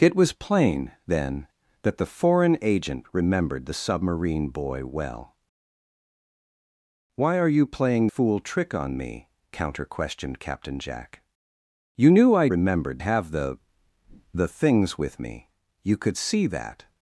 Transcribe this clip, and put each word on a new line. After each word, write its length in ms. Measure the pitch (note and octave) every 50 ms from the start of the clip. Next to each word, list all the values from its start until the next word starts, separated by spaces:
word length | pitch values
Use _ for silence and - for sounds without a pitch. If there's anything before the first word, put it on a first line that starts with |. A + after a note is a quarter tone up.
It 140 | D#3+ F3 -
was 180 | F#3+ F3+ D#3+ -
plain, 600 | _ - - G#3 G3 D3+ G2+ D2+ C2+ C2+ C2 - _ _
then, 400 | - F2 D#2 C#2+ C2 C2+ C#2+ C#2 _ _ _ _ _ _ _ -
that 160 | G#2+ - -
the 80 | F#2
foreign 500 | - - - - F3 F3 F3+ F3 E3+ E3 - -
agent 420 | A2 G#2 F#2+ D2+ D#2+ C2+ B1 - - -
remembered 540 | F#2 E2+ F2 F#2+ F#2 F2 D2 C2 C2 B1+
the 60 | C2 D#2
submarine 760 | - - - F#2+ E2+ F#2 F2+ E2+ E2 F2 E2+ D#2 D#2 D2+ C#2
boy 340 | C2+ D2+ C#2+ C2+ C2 C2+ C2
well. 520 | B1+ C2+ D#2 D2+ C2 A#1 A1+ B1+ - _ _ _ _ _ _ _ _ _ _ _ _ _ _ _ _ _ _ _ _ _ _ _ _ _ _ _ _ _ _ _ _ _ _ _ _ _
"Why 220 | - C3+ D#3+ F3
are 100 | F3+ E3+
you 200 | E3 D3 D3 C#3+
playing 400 | - - - C3+ B2+ B2 A#2 A2+
fool 340 | G#2+ - - B2+ A2 G#2 G2+
trick 360 | - - - F3+ E3+ - -
on 200 | F2 C#2 C2+ C2+
me?" 320 | C2 C2 A#1+ A1+ A#1 - _ _ _ _ _
counter 320 | - - E2+ D2+ C#2 - C#2+
questioned 540 | _ - - D#2+ D2 - - - C#2 B1+
Captain 400 | - - - C#2 - - C#2+ C#2
Jack. 460 | C#2 - C#2 B1 A#1+ B1 _ - _ _ _ _ _ _ _ _ _ _ _ _ _ _ _ _
"You 140 | - A#2+ D#3
knew 240 | F3+ G3+ B3 B3+ A3
I 120 | F#3 D#3 C3
remembered 540 | F#2 F2 F2+ F#2+ F#2 E2+ C#2 C2+ C2 B1+
have 280 | D#2 G2+ A2+ A2 F2+ D#2
the 300 | D#2 D#2 C#2 C#2 B1+ _ _ _ _ _ _ _ _ _ _ - - - _ _ -
the 140 | E2+ F2+
things 500 | E2 - - D#3+ D3+ B2 G#2+ G2 E2+ -
with 220 | - D2+ C2+ - -
me. 320 | B1 A#1 A1+ A1+ _ _ _ _ _ _ _ _ _
You 120 | G2 G#2
could 220 | - - A2 -
see 300 | - - - - G#3+ G3
that." 380 | C3+ - C2 A1+ G#1+ - - - _ _ _ _